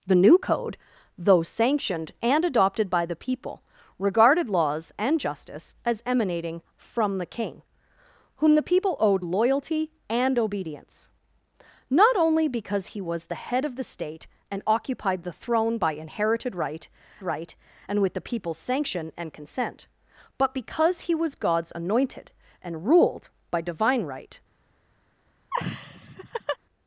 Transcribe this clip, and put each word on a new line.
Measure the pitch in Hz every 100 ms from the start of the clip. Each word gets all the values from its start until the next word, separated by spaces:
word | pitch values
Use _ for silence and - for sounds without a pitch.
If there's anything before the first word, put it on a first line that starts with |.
| -
The |
new | 185 190 370
code, | - 170 - 196 _ _ _ -
though | 175 180
sanctioned | 165 - 233 285 - 170 160 _
and | 233 294
adopted | 339 247 196 - 202
by | 175
the | 170
people, | 170 - 254 - - _ _ _ -
regarded | 196 220 233 320 254
laws | 185 151 151 160 -
and | 226 311
justice | - 151 - 160 - -
as | 240 233
emanating | 254 254 196 170 165 165 _
from | _ - - 208 190
the |
king, | 180 - 202 147 _ _ _ _ _ _ _ _
whom | 302
the | 302
people | - 359 392 320
owed | 208 190
loyalty | 175 185 240 277 - 311 311 _ _
and | 233 262 247
obedience, | 220 202 160 147 - - - _ _ _ _ _ - _ _
not | 277 453
only | 440 330 320 311
because | 240 - 202 -
he | 208
was | 175 170
the | - 160 -
head | 247
of | 269
the | 247
state | 262 - 156 160 - _ _
and | 196
occupied | - 220 - 254 202 185
the | 165
throne | - - 233 226 233
by | 170
inherited | 151 156 - 214 226 254
right | 185 147 160 - _ _ -
right | 185 156 170 - _ - -
and | 208
with | 190
the | 180
people's | - 233 170 160
sanction | - 269 294 175 160 -
and | 165
consent, | - 147 - 208 - - _ _ _ - _
but | 269
because | 262 - - 320 359
he | -
was | 320 330
God's | - 180 170 165
anointed, | 170 170 226 269 - - _ _ _
and | - 160 180
ruled | 339 190 117 - _ _
by | 170
divine | 165 165 220 262
right. | 156 131 - - _ _ _ _ _ _ _ _ _ _ _ 1017 - - - - - - - 466 - 554 _ _